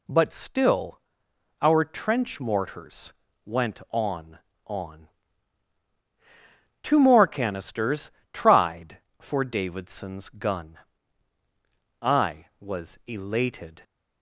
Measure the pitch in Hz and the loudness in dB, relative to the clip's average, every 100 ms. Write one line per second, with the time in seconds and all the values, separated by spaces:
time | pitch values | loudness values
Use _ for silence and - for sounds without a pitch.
0 | - 151 160 - - - 262 95 85 - | 0 0 0 -4 -6 2 2 2 -2 -12
1 | _ _ _ _ _ _ 151 160 156 - | _ _ _ _ _ _ 2 2 0 -6
2 | - 240 247 - 120 101 92 - 78 - | -2 -2 -2 -6 -2 -2 -2 -10 -16 -18
3 | - _ _ _ - 120 120 95 - 117 | -20 _ _ _ -6 -2 -2 -6 -6 -2
4 | 107 87 80 80 _ _ - 101 82 78 | -2 -4 -10 -20 _ _ -8 -8 -8 -14
5 | 80 _ _ _ _ _ _ _ _ _ | -20 _ _ _ _ _ _ _ _ _
6 | _ _ _ - - _ _ _ - 302 | _ _ _ -20 -20 _ _ _ 0 4
7 | 262 240 185 - 117 98 - - 113 147 | 8 8 6 4 -2 -2 -6 -4 -2 -2
8 | - _ _ - 226 147 85 85 82 - | -8 _ _ 2 6 6 4 -4 -18 -20
9 | _ _ - 143 131 113 92 87 90 - | _ _ -6 -4 -2 -4 -4 -6 -10 -12
10 | 98 95 - 104 107 92 82 82 _ _ | -10 -12 -14 -6 -4 -4 -8 -20 _ _
11 | _ _ _ _ _ _ _ _ _ _ | _ _ _ _ _ _ _ _ _ _
12 | 120 139 92 78 _ _ 101 92 82 - | 0 2 2 -4 _ _ -8 -8 -8 -16
13 | - 110 98 113 127 - 80 80 _ _ | -12 -10 -4 -2 -2 -4 -18 -18 _ _
14 | _ _ | _ _